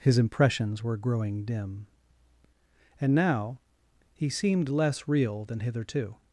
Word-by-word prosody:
His 130 -3 +5
impressions 115 -3 +3
were 115 -1 -2
growing 105 -2 -2
dim; 105 -3 -6 1.1
and 135 -1 +3
now 135 - +2 0.6
he 150 - -2
seemed 185 +3 +1
less 145 0 0
real 120 -8 +1
than 110 +1 -7
hitherto. 115 0 -4
120 Hz, 125 wpm, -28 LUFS, 105-140 Hz, 1.1 s, His